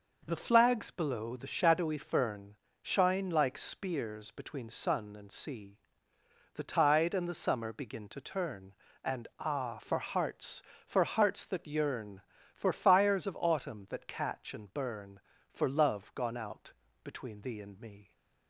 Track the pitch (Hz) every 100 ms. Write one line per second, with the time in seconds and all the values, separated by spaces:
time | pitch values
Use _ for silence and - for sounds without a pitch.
0 | _ _ - 165 - 233 240 233 - -
1 | 151 117 113 120 - - 170 165 165 151
2 | - 156 117 104 101 107 _ _ - -
3 | 180 190 190 165 135 - - - 190 160
4 | 113 107 107 - - 143 113 - - 139
5 | 104 104 101 - - 123 98 98 _ _
6 | _ _ _ _ _ - 147 - 147 151
7 | 170 190 175 170 - 131 113 113 117 113
8 | 104 143 - 196 170 101 98 - _ _
9 | - 127 113 _ 156 143 123 113 - -
10 | - 185 151 - - - - - _ 196
11 | 175 - 208 - - 185 147 151 147 123
12 | 104 95 _ _ - - 196 - 202 185
13 | 202 196 190 156 170 151 - 107 95 127
14 | - - 139 - - 117 104 147 131 107
15 | 101 98 _ _ _ - 143 139 147 104
16 | - - 120 120 107 107 - _ _ _
17 | - - 120 104 120 107 101 98 110 101
18 | 101 _ _ _